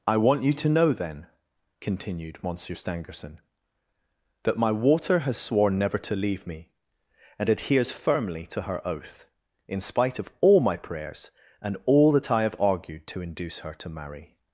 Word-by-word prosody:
"I 110 - +3
want 130 +6 +4
you 140 +2 +3
to 150 +1 +1
know 160 -1 +5
then," 85 - -9 0.5
continued 90 -5 -6
Monsieur 90 0 -5
Stangerson, 85 -2 -7 1.0
"that - - +1
my 115 -1 +2
water 155 - +3
has 130 -6 -1
sworn 105 -4 +2
never 100 +1 0
to 105 - -3
leave 100 -1 -3
me, 80 -1 -12 0.7
and - - -1
adheres 125 +3 +2
firmly 85 -7 -2
to - - -6
her - - -5
oath, - - -8 0.4
in 95 0 -5
spite 125 +7 +2
of - - -8
all 195 0 +8
my 90 -3 +1
prayers 75 -3 -7 0.3
and 100 -1 -5
all 145 +3 +7
that 140 -2 +2
I 110 -1 +3
have 110 - -1
argued 80 -5 -1
to 90 - -6
induce 85 0 -7
her - - -10
to - - -12
marry. 75 -2 -13
100 Hz, 170 wpm, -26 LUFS, 85-130 Hz, 1.0 s, all